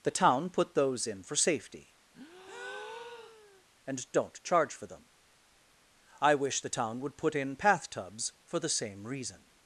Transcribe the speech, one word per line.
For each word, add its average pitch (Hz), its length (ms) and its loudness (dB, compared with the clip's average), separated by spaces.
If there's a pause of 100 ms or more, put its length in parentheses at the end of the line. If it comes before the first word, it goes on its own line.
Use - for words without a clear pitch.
The 143 80 2
town 160 380 6
put - 240 0
those 135 320 2
in 98 180 -8
for 147 120 -10
safety, - 600 0 (1900)
and 135 260 -8
don't 120 300 -2
charge 160 320 2
for - 120 -12
them. 78 200 -18 (1120)
I 147 140 6
wish 135 280 0
the - 80 -8
town 120 340 -2
would 139 160 -6
put 156 180 0
in 139 220 -2
path 196 360 2
tubs 104 420 -8 (120)
for 170 140 -4
the 156 100 -2
same 101 380 -4
reason. 117 400 -8 (180)